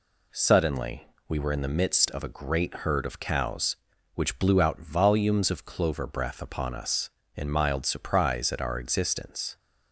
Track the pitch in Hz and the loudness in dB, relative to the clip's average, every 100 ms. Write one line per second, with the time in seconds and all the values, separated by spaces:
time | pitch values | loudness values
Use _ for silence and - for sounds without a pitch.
0 | _ _ _ - - 101 78 67 58 57 | _ _ _ -4 6 6 6 -2 -4 -8
1 | - _ _ 78 73 71 69 76 92 - | -14 _ _ -2 0 0 0 0 2 2
2 | - 69 67 - 69 82 87 - 80 71 | 0 -2 -8 -10 -2 0 0 -2 -2 -2
3 | 67 - - 76 58 50 - - _ _ | -2 -8 -2 0 0 -2 -4 -6 _ _
4 | _ - 78 - 95 95 80 - 82 82 | _ -4 -4 2 4 6 4 0 -4 4
5 | 101 107 104 104 95 87 - - 82 76 | 6 6 2 2 0 -4 -8 -2 0 0
6 | 64 65 64 - - - 64 58 55 - | -6 -4 -6 -6 -8 -4 -4 -4 -4 -4
7 | - _ _ - 73 76 73 69 65 - | -6 _ _ -6 -2 0 2 0 -4 -6
8 | - 95 76 60 58 - 60 60 62 - | 0 2 2 0 -4 -2 -4 -4 -2 -2
9 | 92 - - - - - _ _ _ | -2 -4 -8 -10 -10 -12 _ _ _